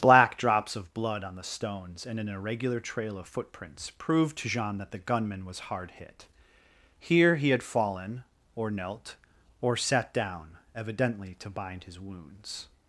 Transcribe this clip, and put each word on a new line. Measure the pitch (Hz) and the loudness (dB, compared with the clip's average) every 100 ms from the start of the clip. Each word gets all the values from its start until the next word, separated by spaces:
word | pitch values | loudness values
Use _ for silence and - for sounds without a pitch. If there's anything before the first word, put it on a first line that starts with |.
Black | 123 127 117 | 12 10 10
drops | - 123 107 - | 2 2 2 0
of | 110 90 | -10 -8
blood | - 113 104 | -4 -2 -2
on | 95 | -6
the | 90 | -10
stones | - - 110 101 90 85 123 | -10 -6 -6 -6 -8 -12 -8
and | 110 | -6
an | 104 | -4
irregular | 98 104 117 127 120 | -6 -6 -2 -2 -2
trail | - - 110 98 | -4 -6 -6 -8
of | |
footprints | 87 - 117 - 82 71 - _ | -8 -8 -8 -14 -16 -14 -16 _
proved | - 160 156 147 | 2 2 2 -2
to | 113 | -4
Jean | 113 104 101 | -4 -4 -6
that | 98 | -8
the | 101 | -10
gunman | 87 117 107 95 92 | -2 0 0 -6 -10
was | 90 - | -12 -8
hard | 95 90 | -8 -8
hit. | - 80 - - _ _ _ _ _ _ _ | -14 -18 -18 -20 _ _ _ _ _ _ _
Here | - 170 170 165 | 2 6 6 6
he | 143 | 4
had | 127 | 2
fallen, | - 123 104 92 95 123 - _ _ | 2 0 0 -2 -8 -10 -14 _ _
or | - 110 | -6 -4
knelt, | 101 92 110 - - _ _ _ _ | -4 -6 -8 -12 -18 _ _ _ _
or | 123 117 | 0 0
sat | - 131 - | 2 0 2
down, | 123 101 87 80 82 _ | -4 -4 -8 -14 -20 _
evidently | 117 110 107 123 104 95 | -8 -6 0 0 0 -10
to | 90 107 | -12 -10
bind | 98 95 92 | -8 -8 -10
his | 92 87 | -14 -14
wounds. | 98 92 73 101 101 - - _ | -12 -14 -16 -18 -14 -12 -14 _